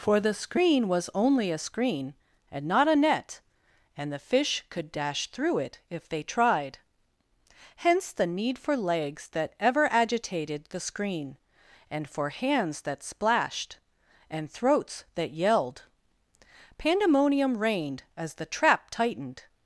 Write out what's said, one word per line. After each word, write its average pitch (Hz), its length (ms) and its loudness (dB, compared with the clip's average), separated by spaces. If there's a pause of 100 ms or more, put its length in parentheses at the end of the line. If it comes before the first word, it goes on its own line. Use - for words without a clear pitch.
For 208 180 4
the 208 140 0
screen 311 540 2
was 175 260 0
only 226 380 2
a 156 80 -2
screen, 151 560 -4 (340)
and 143 180 -8
not 233 200 4
a 311 80 4
net, 285 440 2 (560)
and 147 160 -8
the 143 140 -10
fish - 460 0
could 151 200 -8
dash 147 360 -4
through 277 320 -2
it 131 200 -6 (120)
if 165 180 -10
they 156 140 -6
tried. 180 560 0 (960)
Hence 349 360 2
the 202 140 0
need 208 320 -2
for - 180 -2
legs 170 580 -2
that 160 260 -2
ever 254 340 2
agitated 185 720 -2
the 185 140 -10
screen, 165 580 -6 (540)
and 151 180 -6
for 147 220 -4
hands 240 500 -2
that 143 220 -8
splashed - 760 -2 (500)
and 156 220 -8
throats - 540 0 (100)
that 160 200 -4
yelled. 160 500 0 (960)
Pandemonium 285 800 2
reigned 170 420 -2 (160)
as 160 160 -8
the 160 140 -10
trap - 420 2
tightened. 143 540 -4 (220)